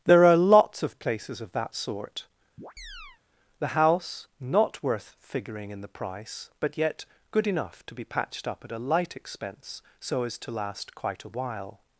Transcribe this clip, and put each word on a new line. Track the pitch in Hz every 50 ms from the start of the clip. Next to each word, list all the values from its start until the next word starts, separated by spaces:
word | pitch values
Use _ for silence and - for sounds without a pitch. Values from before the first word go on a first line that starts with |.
| _
There | - 175 175 175
are | 175 170
lots | 170 180 196 208 208 - - - -
of | - 135 -
places | _ - - 117 107 - - 123 101
of | 113 92
that | - 127 113 - -
sort, | - - 131 107 101 107 - _ - - _ _ _ _ _ _ - - - - - - 1077 1077 1077 1077 1077 1017 _ _ _ _ _ _ _ _ _
the | 151 123 -
house | 160 156 160 170 180 - - - - - _ _ _
not | 131 127 147 202 220 - - -
worth | - 135 117 104 - - _ _
figuring | _ _ - 131 101 110 110 107 104 101
in | 104 98
the | 101 - _
price, | - 117 95 92 101 110 - - - - - _ _
but | - 147 - 147
yet | 156 156 - - - _ _ _ _ _
good | - 214 196 214
enough | 190 160 110 87 - - -
to | - 120
be | 120 113
patched | _ - - - - - - -
up | 120 101 _ -
at | 107
a | 117 113
light | 120 135 156 175 180 170 -
expense | - _ - - - 110 98 98 _ - - - - _ _ _ _
so | - - 151 131 123
as | 120 - -
to | - -
last | 117 110 104 101 101 - - - _
quite | - - 104 98 - -
a | 107
while. | 92 120 131 127 113 101 98 98 107 _ _ _ _